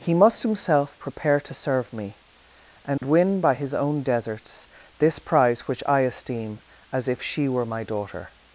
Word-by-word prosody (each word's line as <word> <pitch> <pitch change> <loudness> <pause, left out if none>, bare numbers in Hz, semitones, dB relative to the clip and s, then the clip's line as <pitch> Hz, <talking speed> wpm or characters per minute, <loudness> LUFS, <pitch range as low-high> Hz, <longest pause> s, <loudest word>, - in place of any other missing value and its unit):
He 170 - 0
must 210 +6 +6
himself 170 - +1
prepare 145 -1 0
to - - -9
serve 130 -4 -1
me, 105 -2 -10 0.6
and 140 -2 -4
win 175 +7 +3
by 160 -7 +3
his 140 +1 -6
own 145 0 -1
deserts 115 -4 -4 0.3
this 155 +1 +3
prize 120 +1 +2
which 130 - -3
I 140 -1 +4
esteem 115 -4 -3 0.3
as 130 0 -1
if 125 - -2
she 145 -3 +1
were 125 -2 -1
my 115 0 -6
daughter." 105 -2 -8
135 Hz, 170 wpm, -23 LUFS, 120-150 Hz, 0.6 s, must